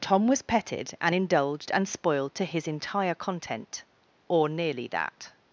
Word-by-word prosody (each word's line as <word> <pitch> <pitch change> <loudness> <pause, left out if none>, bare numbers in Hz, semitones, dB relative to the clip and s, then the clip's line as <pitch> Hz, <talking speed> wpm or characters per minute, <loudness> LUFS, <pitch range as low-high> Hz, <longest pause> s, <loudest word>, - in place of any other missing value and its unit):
Tom 195 +3 +4
was 270 +1 +5
petted 230 -2 -1
and 170 +1 +4
indulged 165 -6 +2
and 195 0 +3
spoiled 145 -8 -1
to 195 - 0
his 165 -2 -3
entire 170 +4 -1
content 175 0 -6 0.4
or 160 -3 +4
nearly 155 -6 -2
that. - - -4
170 Hz, 150 wpm, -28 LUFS, 150-195 Hz, 0.4 s, was